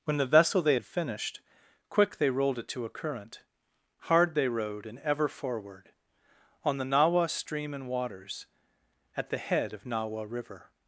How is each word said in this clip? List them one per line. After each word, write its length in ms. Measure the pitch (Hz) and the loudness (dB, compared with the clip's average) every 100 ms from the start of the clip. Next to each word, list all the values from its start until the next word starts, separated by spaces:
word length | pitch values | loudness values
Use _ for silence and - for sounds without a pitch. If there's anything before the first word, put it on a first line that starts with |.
When 120 | - 147 | -2 -2
the 80 | |
vessel 360 | 131 156 - 190 | 6 6 6 2
they 140 | 151 | 4
had 120 | 127 | 2
finished, 560 | - - 151 104 - - _ _ _ _ _ | 0 -4 -4 -4 -8 -10 _ _ _ _ _
Quick 280 | - 202 - | 2 2 2
they 120 | 143 | 0
rolled 300 | 131 139 123 | 2 0 0
it 80 | 110 | -6
to 160 | 131 | -6
a 40 | 113 | -6
current, 520 | - 156 123 104 - _ _ _ _ _ _ | -6 -6 -6 -10 -20 _ _ _ _ _ _
Hard 320 | - 170 170 | 2 4 4
they 120 | 147 131 | 2 0
rowed 400 | 117 107 104 107 | 0 -2 -4 -10
and 120 | 120 | -6
ever 280 | 156 143 147 | -2 0 -2
forward, 640 | - 135 117 101 95 - _ _ _ _ _ _ _ | -2 -6 -6 -8 -16 -20 _ _ _ _ _ _ _
On 140 | 151 139 | -2 -2
the 80 | |
Nawa 440 | 131 139 160 175 170 | 2 4 6 4 0
stream 440 | - - 151 147 | -4 -6 -6 -6
and 160 | 143 127 | -8 -4
waters, 580 | 127 123 95 95 - - _ _ _ _ _ _ - | -4 -4 -6 -12 -14 -16 _ _ _ _ _ _ -8
At 120 | - | -4
the 80 | 127 | -6
head 360 | - 170 110 | -2 -2 -2
of 120 | 101 | -8
Nawa 400 | 123 117 110 110 | -6 -4 -4 -6
river. 460 | 107 120 117 95 - _ | -6 -8 -8 -16 -18 _